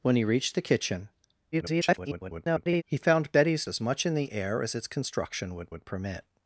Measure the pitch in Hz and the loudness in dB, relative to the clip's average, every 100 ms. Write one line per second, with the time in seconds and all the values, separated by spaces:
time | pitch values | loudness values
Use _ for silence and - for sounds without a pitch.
0 | 127 123 107 120 - - - 123 - 92 | 4 4 4 2 2 -4 2 2 2 -6
1 | 98 _ _ _ _ 160 - 165 170 180 | -6 _ _ _ _ -4 0 0 2 0
2 | 90 160 - 165 165 165 175 175 - 143 | -2 -6 -8 -6 -2 0 2 0 0 0
3 | - 160 147 147 160 156 - 92 113 135 | 4 4 4 4 4 2 -2 -4 -2 0
4 | 180 156 143 104 95 104 107 117 - - | 0 -2 -2 -4 -2 -2 -2 -6 -6 -6
5 | 127 - 82 - 92 87 85 82 - 95 | -4 -4 -4 -6 -8 -8 -10 -14 -8 -6
6 | 98 92 _ _ | -6 -8 _ _